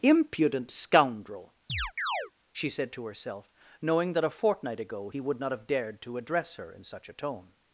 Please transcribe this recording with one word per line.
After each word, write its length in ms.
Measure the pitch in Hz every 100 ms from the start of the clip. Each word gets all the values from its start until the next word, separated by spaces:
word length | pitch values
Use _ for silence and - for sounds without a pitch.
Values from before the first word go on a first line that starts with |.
"Impudent 680 | 254 320 311 - 151 135 120
scoundrel!" 800 | - - 165 135 110 101 101 - _ - - 1077 - - 906 427 _ _
she 180 | - 147
said 220 | - 131
to 140 | - 113
herself, 440 | 101 120 101 - _ - -
knowing 300 | 156 165 180
that 120 | 165
a 60 | 156
fortnight 500 | - 220 202 127 113
ago 300 | 104 107 101
he 140 | 139
would 180 | 131 127
not 140 | 135
have 160 | 123 113
dared 320 | 139 110 107
to 160 | 123 120
address 380 | 117 170 -
her 180 | - 82
in 100 | 95
such 260 | 98 98 -
a 40 |
tone. 400 | - 147 110 90 _ _